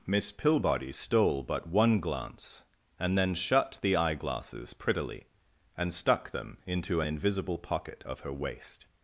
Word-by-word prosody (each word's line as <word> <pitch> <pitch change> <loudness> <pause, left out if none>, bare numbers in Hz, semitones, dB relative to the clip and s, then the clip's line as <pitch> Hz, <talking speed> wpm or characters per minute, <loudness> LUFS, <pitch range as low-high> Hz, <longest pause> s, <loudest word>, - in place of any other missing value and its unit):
Miss 100 +1 +4
Pillbody 145 - +2
stole 70 - +2
but - - -4
one 110 +5 +5
glance, 80 - -5 0.4
and 90 +2 +1
then 95 -1 +3
shut 135 +9 +2
the 95 -1 +3
eyeglasses 80 -7 -2
prettily, - - -2 0.5
and 90 -1 0
stuck 85 - +3
them - - -7
into 90 -1 0
an 80 - +1
invisible 90 +3 -1
pocket - - -5
of - - -7
her 70 - -7
waist. 70 0 -8
90 Hz, 145 wpm, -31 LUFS, 80-100 Hz, 0.5 s, one